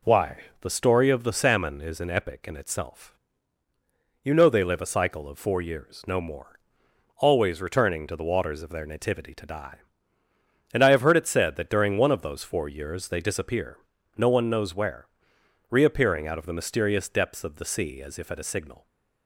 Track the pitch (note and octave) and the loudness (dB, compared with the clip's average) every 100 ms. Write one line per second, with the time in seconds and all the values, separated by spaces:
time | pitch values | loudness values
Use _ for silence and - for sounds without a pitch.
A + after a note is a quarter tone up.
0 | - G#2+ D#2+ C2 - _ - - B2+ A#2+ | 6 4 4 -8 -20 _ -8 0 4 6
1 | C3+ C3 A#2 - C#3 G#2+ D#2+ C#2+ D#2+ D#2+ | 4 2 -2 0 2 2 -2 -8 -10 -8
2 | F2 F2 - C2+ - D2 - - C#2 _ | -4 -4 -6 -14 -14 -14 -8 -8 -8 _
3 | - _ _ _ _ _ _ _ _ _ | -20 _ _ _ _ _ _ _ _ _
4 | _ _ C3+ D#3 E3+ G#2+ F2+ F2 F2 G2+ | _ _ 0 6 6 6 2 -2 -2 0
5 | F#2 F2 C#2+ D2 G#2+ F#2 E2+ D#2+ - - | -2 -4 -12 -8 -4 -2 -4 -8 -12 -16
6 | - F#2 E2 D2 - _ _ _ _ _ | -6 -6 -6 -12 -18 _ _ _ _ _
7 | _ _ D3 C3+ G2+ E2 F#2 - G#2+ D#2+ | _ _ 4 4 2 -2 -2 2 2 0
8 | D2+ E2 D#2+ F#2 D#2+ D2+ D#2+ E2+ D2+ D#2 | -8 -8 -2 0 -2 -6 -10 -10 -10 -8
9 | - F#2+ D2+ - D2+ D#2+ C#2 - _ _ | -6 -6 -10 -20 -14 -12 -12 -18 _ _
10 | _ _ _ _ _ _ _ A#2+ C3+ C#3 | _ _ _ _ _ _ _ 4 6 8
11 | C3+ E3+ - C3+ E2+ D2+ E2+ G#2 G2+ G2 | 6 4 4 2 2 -2 -2 0 2 2
12 | C#3 A#2 D2+ C#2+ - F2+ D2+ D2 D2 F2+ | 2 2 -4 -10 -6 -6 -6 -8 -8 -8
13 | - F2 E2+ G2 - A#2 E2 - _ _ | -6 -4 -2 -4 -4 -6 -6 -14 _ _
14 | _ - A#2+ B2 A#2 A2+ G2+ F2 G#2 B1 | _ 0 2 4 2 -2 -2 -4 -4 -6
15 | _ _ _ _ _ _ _ B2 D3 - | _ _ _ _ _ _ _ 4 4 4
16 | A#2+ D#2+ D#2 D#2+ E2+ E2+ - A#2 G#2 G2+ | 0 0 -4 -8 -6 -6 -4 -2 0 0
17 | - - F#2 - E2 - - - E2 C2+ | -2 -2 -2 -4 -12 -10 -8 -6 -6 -8
18 | C#2 - - F2 - G2+ D2 A#1+ _ _ | -14 -12 -10 -10 -8 -8 -10 -20 _ _
19 | _ _ | _ _